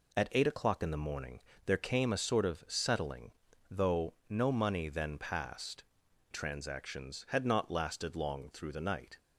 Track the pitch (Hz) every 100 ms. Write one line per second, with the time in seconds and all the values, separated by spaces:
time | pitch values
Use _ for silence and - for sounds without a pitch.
0 | _ - 104 127 143 - 113 95 85 76
1 | 76 71 64 62 - - - 95 - 127
2 | 127 98 - 120 98 80 - - - 113
3 | 78 64 57 _ _ _ _ 95 95 85
4 | 82 _ _ 104 131 123 107 92 78 78
5 | 76 73 - 85 65 - - - _ _
6 | _ _ _ - 76 71 71 67 - 73
7 | 67 - - 135 127 110 - 85 80 -
8 | 85 80 76 69 85 - 78 76 87 82
9 | 62 - _